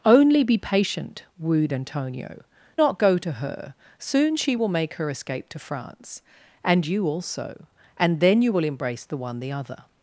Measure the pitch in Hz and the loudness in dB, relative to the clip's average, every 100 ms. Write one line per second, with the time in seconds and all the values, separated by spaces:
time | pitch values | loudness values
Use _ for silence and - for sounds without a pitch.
0 | 226 254 294 294 233 226 - 196 196 - | 8 8 8 4 2 0 0 0 0 -4
1 | - - - - 160 156 156 135 131 151 | -10 -14 -20 -8 0 0 0 -2 -6 -8
2 | 131 127 - - - _ _ - 302 190 | -6 -8 -12 -16 -20 _ _ 0 0 4
3 | 202 180 175 117 139 - - - _ _ | 2 2 -2 -6 -6 -8 -14 -18 _ _
4 | - 277 302 311 - 240 220 170 160 - | -2 2 2 0 -2 0 0 0 -2 -4
5 | 151 135 - 131 - 151 - 139 - - | -6 -6 -8 -8 -8 -16 -10 -10 -10 -18
6 | - - _ _ _ _ - 180 151 202 | -20 -20 _ _ _ _ 2 2 2 -2
7 | 175 160 - - 120 - - _ _ - | -2 -4 -6 -10 -10 -12 -20 _ _ 0
8 | 175 160 180 220 240 185 156 135 131 120 | 0 4 4 4 4 2 -2 -4 -6 -6
9 | - 143 123 120 131 143 131 - - _ | -8 -8 -6 -8 -8 -8 -8 -12 -16 _